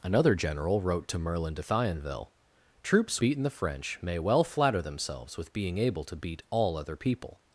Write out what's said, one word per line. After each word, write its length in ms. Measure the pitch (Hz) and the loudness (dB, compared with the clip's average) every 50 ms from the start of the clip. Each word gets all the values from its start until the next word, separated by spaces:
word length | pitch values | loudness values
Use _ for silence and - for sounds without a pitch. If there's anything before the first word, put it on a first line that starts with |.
| - | 0
Another 320 | 90 92 123 160 151 104 | 4 4 6 6 6 4
general 460 | 82 - 78 76 73 76 101 101 104 | 4 2 -2 -2 -2 0 2 2 2
wrote 260 | 92 90 87 85 73 - | 2 2 0 0 -2 -4
to 100 | - 85 | -4 -2
Merlin 340 | 82 85 85 85 82 80 78 | -2 0 0 0 -2 -2 -4
de 80 | 76 | -6
Thionville:" 680 | 76 - 110 113 123 104 85 76 71 71 65 53 - - _ _ _ _ _ _ _ _ _ _ - | -2 0 0 0 2 0 -2 -4 -4 -6 -6 -6 -8 -12 _ _ _ _ _ _ _ _ _ _ 0
Troops 380 | - 190 214 226 - - - | 4 4 4 4 2 0 2
beaten 240 | 117 123 147 139 | 2 2 2 0
the 80 | 135 143 | -2 -4
French, 480 | - - - 82 71 67 - - - - | -2 -2 -4 -4 -2 -4 -8 -10 -8 -6
may 180 | - 87 87 85 | -4 -4 -2 -2
well 260 | 80 98 117 156 165 | 2 2 4 4 2
flatter 360 | - - 151 143 139 113 90 | 2 2 2 2 2 2 0
themselves 560 | 80 76 71 73 - - 69 64 60 - - | -2 -4 -6 -6 -6 -8 -8 -10 -12 -10 -10
with 160 | - 82 - | -10 -10 -6
being 260 | _ 107 101 90 87 98 | _ -4 -4 -2 0 0
able 260 | 117 127 87 80 73 | 0 0 0 -2 -8
to 100 | - 90 | -8 -10
beat 280 | 76 - 85 80 - - _ | -8 -8 -8 -8 -10 -10 _
all 260 | - 117 110 92 82 | 0 2 2 2 0
other 200 | 78 73 80 78 | -2 -4 -6 -8
people." 440 | - - 127 123 - - - - _ _ _ | -2 -2 -2 -2 -2 -6 -14 -14 _ _ _